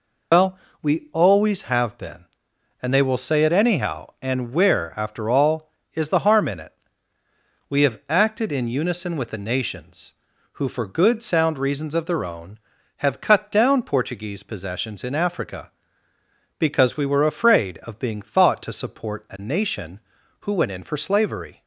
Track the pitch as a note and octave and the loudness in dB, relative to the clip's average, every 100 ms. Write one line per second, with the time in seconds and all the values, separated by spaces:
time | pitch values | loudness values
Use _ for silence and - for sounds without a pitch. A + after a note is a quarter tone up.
0 | _ _ _ E3+ F#3+ F#3 _ _ D3 D#3 | _ _ _ 4 4 -2 _ _ -2 -2
1 | - E3 F3+ G3+ G#3+ G3+ - B2 A#2+ - | -2 4 6 6 2 -2 -2 0 0 -4
2 | E2+ E2 - _ _ _ _ _ B2 C3+ | -12 -12 -20 _ _ _ _ _ 0 2
3 | C3+ B2+ - D3+ D#3 F3 A#3 E3+ G2+ D#2 | 2 0 0 2 4 4 2 2 -2 -4
4 | - _ C3 B2+ A#2+ C#3 G3 A2 E2 - | -12 _ -4 -2 -2 2 2 2 -2 -6
5 | G#2+ - A2 C3 D3 D#3 _ _ _ - | -6 -4 0 4 4 0 _ _ _ -6
6 | D3 F3 D#3+ G#3+ D3 F2 D#2 _ _ _ | 0 2 4 2 2 -6 -12 _ _ _
7 | _ _ _ _ _ _ _ C#3 C#3+ A2 | _ _ _ _ _ _ _ 2 2 0
8 | - E3 A3 A3 G#3+ C#3 A#2 B2+ E3+ E3+ | -2 2 2 0 -4 -2 -2 -2 -2 -4
9 | F3+ E3 B2 G#2+ G2+ C3 B2 E2 E2 - | -4 -4 -4 -4 -2 -2 -2 -8 -14 -16
10 | - _ _ _ _ - C3+ - G2+ B2+ | -16 _ _ _ _ -6 -4 -2 -4 2
11 | G3 A#3 - E3 D#3+ C#3+ C3+ C#3 D3+ D#3+ | 2 2 0 2 0 0 -2 -2 -2 -4
12 | D#3+ E3 F2+ E2+ F2+ G#2 _ _ _ _ | -2 -4 -4 -8 -12 -18 _ _ _ _
13 | C#3+ C3 - G#3 - G3+ B3+ C4+ A#3 C3+ | -4 -2 2 2 4 2 4 2 2 -2
14 | - G2+ G#2 G2+ - G2+ F#2 F2+ A2+ G#2 | -2 -6 -8 -8 -8 -8 -6 -6 -6 -8
15 | B2 C#3+ F3 - - F2 - _ _ _ | -6 -2 -2 -4 -8 -8 -14 _ _ _
16 | _ _ _ _ _ _ D#3 - B2+ - | _ _ _ _ _ _ -2 2 2 2
17 | C#3 C#3+ D#3 - A#3 G3 G2 E2+ - G#2 | 0 2 0 2 4 4 2 -8 -12 -6
18 | A#2+ G#2+ - F#3 E3+ G#2+ - - G#2 - | -4 -4 -2 2 2 2 -6 -6 -8 -6
19 | A2 G#2 _ G2 G#2 E3 A3 - E2 F#2+ | -6 -6 _ -12 -4 -4 -4 -6 -10 -14
20 | _ _ _ _ - G3+ A#2 F#2 - D3 | _ _ _ _ -4 0 0 -2 -6 -6
21 | - G3+ G#3 G#2 D#2+ - | 0 0 0 -4 -10 -14